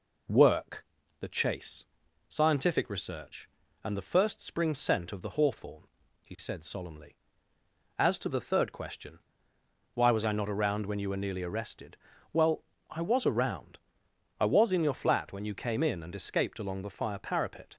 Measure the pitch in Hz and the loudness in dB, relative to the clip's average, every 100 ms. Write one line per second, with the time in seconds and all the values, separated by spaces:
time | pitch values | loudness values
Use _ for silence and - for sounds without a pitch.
0 | _ _ - 110 139 82 - - _ _ | _ _ 2 8 8 6 -2 -16 _ _
1 | _ _ 95 - 131 71 - - - _ | _ _ -8 -2 -2 -2 -6 -12 -16 _
2 | _ _ _ - 156 143 175 151 - 95 | _ _ _ 2 4 4 2 0 -2 -6
3 | - 80 76 - - _ _ _ 107 98 | -4 -8 -10 -16 -18 _ _ _ -6 -6
4 | - 180 208 - - - 165 147 - 113 | 2 2 2 -2 -8 -2 0 0 0 0
5 | 87 98 95 - 147 - 73 76 - _ | 0 -6 -4 2 2 2 -12 -14 -20 _
6 | _ _ _ 92 - 92 - 101 85 76 | _ _ _ -10 -6 -6 -6 -8 -8 -12
7 | 76 _ _ _ _ _ _ _ _ - | -16 _ _ _ _ _ _ _ _ 0
8 | 156 190 160 131 - 185 123 - 82 - | 2 2 -2 -2 0 0 0 -4 -10 -8
9 | 71 78 _ _ _ _ _ _ _ - | -12 -16 _ _ _ _ _ _ _ 2
10 | 120 113 107 104 101 101 104 104 101 104 | 4 4 2 2 0 0 0 0 -2 -2
11 | 101 98 98 92 90 104 110 - 80 - | -2 -2 -2 -2 -2 -4 -6 -12 -14 -20
12 | - - _ 165 160 160 _ _ _ 160 | -20 -20 _ 2 2 0 _ _ _ -6
13 | 170 247 160 113 127 87 - - _ _ | 0 0 2 0 0 -2 -10 -20 _ _
14 | _ _ _ _ 107 151 226 180 156 131 | _ _ _ _ 4 4 4 2 0 2
15 | - 127 78 98 104 101 123 113 156 90 | 2 2 -2 -6 -6 -4 -2 0 0 0
16 | 85 92 - 170 139 - 98 95 95 - | -6 -6 -2 -2 -2 -2 -4 -4 -6 -6
17 | 113 101 - 175 120 - - | -6 -4 -4 -2 -2 -6 -16